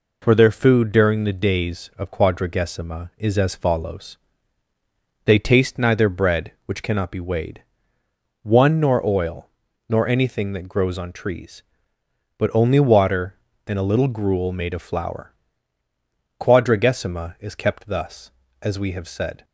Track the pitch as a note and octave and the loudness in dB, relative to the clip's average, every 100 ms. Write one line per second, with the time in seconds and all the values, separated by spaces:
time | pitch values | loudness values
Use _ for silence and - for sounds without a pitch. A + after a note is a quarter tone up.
0 | _ _ - A2 A2+ - C3 B2 A2 A2 | _ _ 2 6 6 6 4 4 4 2
1 | G#2+ G#2+ G#2 F#2+ G2+ F#2 F2 E2+ - - | 2 2 -4 -2 0 0 -2 -8 -14 -12
2 | F#2+ - G2 F2 F2+ F#2+ E2+ - E2+ E2+ | -12 2 2 2 -4 -4 -6 -8 -10 -10
3 | F2 _ G#2+ G2 F#2+ - F2+ E2+ E2 E2 | -12 _ -4 0 -2 -2 -2 -2 -4 -12
4 | - - _ _ _ _ _ _ _ _ | -16 -20 _ _ _ _ _ _ _ _
5 | _ _ - G#2+ - B2 C3 - A#2+ G#2+ | _ _ 2 2 4 2 2 -2 -2 2
6 | G#2+ F2+ F#2+ E2 - _ - F#2+ - G#2 | 0 0 0 0 -6 _ -10 -8 -4 -4
7 | F#2 F#2 F2 E2+ D#2+ - _ _ _ _ | -4 -8 -6 -6 -6 -14 _ _ _ _
8 | _ _ _ _ G#2+ A#2 C#3 D#3+ D3 B2 | _ _ _ _ 4 6 6 4 2 0
9 | G#2 G2 E2+ E2+ - _ _ _ _ A2+ | 0 0 -2 -6 -18 _ _ _ _ 0
10 | A2 B2 B2+ - G2+ G2 F#2 G2+ F#2 F2+ | 2 0 0 -2 -6 -6 -4 -2 -2 -2
11 | F2+ - G#2 E2+ E2 - _ _ _ _ | -10 -10 -8 -8 -14 -20 _ _ _ _
12 | _ _ _ _ G#2+ A2+ A#2 C#3 C#3 G#2+ | _ _ _ _ -2 2 4 4 6 4
13 | F#2+ F#2+ F#2 _ _ _ - G2+ G2 A2 | 4 -2 -4 _ _ _ -6 -4 0 0
14 | C3+ A2 G2+ F#2 F2+ F2+ E2+ F2 - E2+ | 0 -2 -2 -2 -2 -4 -6 -8 -6 -6
15 | E2+ - - _ _ _ _ _ _ _ | -6 -10 -16 _ _ _ _ _ _ _
16 | _ _ _ _ - B2+ A#2+ G#2+ A#2+ B2+ | _ _ _ _ 4 4 4 2 2 0
17 | F#2+ E2+ E2+ - G#2 - G#2 - - F2+ | -8 -8 -10 -12 -14 -4 -4 -4 -8 -8
18 | - - - _ _ _ G#2+ G2 G2 F2+ | -8 -16 -20 _ _ _ -8 -4 -6 -6
19 | F2 - F2 - _ | -12 -8 -8 -8 _